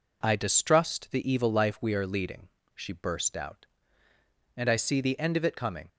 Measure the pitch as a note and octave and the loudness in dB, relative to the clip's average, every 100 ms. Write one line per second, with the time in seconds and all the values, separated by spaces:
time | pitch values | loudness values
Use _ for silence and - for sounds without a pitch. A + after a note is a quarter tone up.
0 | _ _ A2 G#2+ G#2 - - D#3+ E3+ - | _ _ 0 0 2 0 6 4 4 -8
1 | - C3+ - C3 A#2 G#2+ G#2+ - A2+ G2+ | -4 -4 0 0 2 2 2 0 -2 0
2 | F#2+ G2 F2+ - F2+ _ _ - - E2+ | 0 -2 -4 -8 -18 _ _ -14 -10 -6
3 | F2 E2 - E2 C#2+ - _ _ _ _ | -6 -4 -4 -4 -10 -12 _ _ _ _
4 | _ _ _ _ _ - A#2+ A2+ - C#3 | _ _ _ _ _ -4 0 2 2 2
5 | C3 C3 D#3+ D#3+ D#3 - A#2 E2 D#2 | 2 0 0 0 0 -2 -6 -6 -12